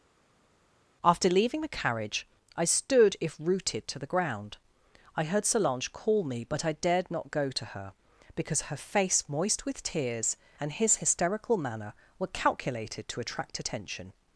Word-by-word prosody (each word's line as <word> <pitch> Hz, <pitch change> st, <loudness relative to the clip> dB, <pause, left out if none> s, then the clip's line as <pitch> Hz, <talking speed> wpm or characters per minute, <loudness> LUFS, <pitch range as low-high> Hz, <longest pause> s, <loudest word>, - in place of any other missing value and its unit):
After 175 Hz, +2 st, +6 dB
leaving 235 Hz, -, +3 dB
the 315 Hz, -, -4 dB
carriage, 110 Hz, -, -2 dB, 0.3 s
I 170 Hz, -, +2 dB
stood 225 Hz, +3 st, +6 dB
if 165 Hz, -3 st, -3 dB
rooted 170 Hz, -, -1 dB
to -, -, -5 dB
the 140 Hz, -, -9 dB
ground. 140 Hz, -, -2 dB, 0.6 s
I 160 Hz, -, +1 dB
heard 205 Hz, +6 st, 0 dB
Solange 130 Hz, -, +2 dB
call 215 Hz, -2 st, +1 dB
me, 120 Hz, -3 st, -5 dB
but 150 Hz, +5 st, -4 dB
I 160 Hz, -1 st, 0 dB
dared 175 Hz, +3 st, +1 dB
not 160 Hz, -4 st, -6 dB
go 145 Hz, -2 st, -1 dB
to 125 Hz, -, -3 dB
her, 100 Hz, -2 st, -12 dB, 0.4 s
because 160 Hz, -2 st, 0 dB
her 150 Hz, -, -8 dB
face, 190 Hz, +5 st, +2 dB
moist 160 Hz, +8 st, 0 dB
with 275 Hz, -1 st, -6 dB
tears, 120 Hz, -9 st, -1 dB, 0.2 s
and 145 Hz, +1 st, -4 dB
his 220 Hz, +6 st, +5 dB
hysterical 200 Hz, +6 st, +2 dB
manner 110 Hz, -, -6 dB, 0.2 s
were 190 Hz, -, -2 dB
calculated 115 Hz, -, -2 dB
to -, -, -5 dB
attract -, -, -6 dB
attention. 95 Hz, +2 st, -7 dB
160 Hz, 160 wpm, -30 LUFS, 125-190 Hz, 0.6 s, After